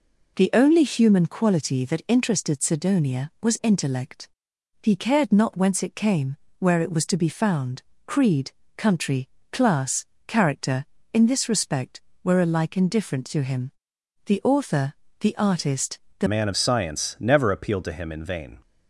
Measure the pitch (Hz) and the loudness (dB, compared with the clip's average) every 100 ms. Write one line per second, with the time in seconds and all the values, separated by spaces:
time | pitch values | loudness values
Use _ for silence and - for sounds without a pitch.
0 | _ _ _ - 185 220 285 330 277 - | _ _ _ 0 2 6 6 6 2 4
1 | 226 190 165 - 220 170 - 131 127 160 | 4 6 2 0 0 0 -2 -4 -2 -6
2 | - 247 247 190 - 143 - 156 185 196 | 0 0 2 -2 -2 -4 -2 -2 0 0
3 | 143 127 143 _ 226 226 233 196 143 127 | 0 -4 -6 _ -4 0 0 2 0 -4
4 | 127 - - _ _ _ _ _ 226 202 | -8 -14 -20 _ _ _ _ _ 0 0
5 | 214 285 269 202 220 175 190 190 180 - | 2 0 4 2 2 0 0 0 -6 -2
6 | 214 175 135 143 - _ 180 170 165 160 | 0 0 -2 -8 -16 _ 0 2 0 -2
7 | - 185 165 - 214 160 127 131 _ _ | -2 0 -2 0 0 0 -4 -8 _ _
8 | - - 247 143 135 _ - - 220 170 | -4 0 2 2 -2 _ -20 -2 0 0
9 | - 131 131 - _ - 247 151 131 - | -2 -4 -6 -20 _ 0 2 2 -2 -6
10 | - _ - 226 202 - - 131 - - | -8 _ -4 2 2 0 -2 -4 -4 -20
11 | _ 226 226 262 - 220 - 139 127 - | _ 2 2 2 -2 -2 -2 -4 -6 -14
12 | _ - 180 180 170 165 160 190 185 226 | _ -8 0 2 2 0 -2 0 0 0
13 | - 135 127 156 131 127 131 _ _ _ | -2 -6 -4 -4 -4 -4 -8 _ _ _
14 | _ _ - 202 - 285 - 147 139 - | _ _ -4 0 2 0 0 -2 -2 -8
15 | - _ 214 - 208 180 147 135 - - | -20 _ -4 0 0 0 -2 -4 -6 -10
16 | - _ 98 107 104 92 - 120 85 73 | -20 _ -2 0 -2 -2 0 0 -2 -6
17 | - - 107 143 117 92 - 98 85 78 | -10 -6 0 2 2 -2 -4 -4 -4 -8
18 | 82 78 80 87 67 57 _ _ | -10 -10 -8 -8 -10 -20 _ _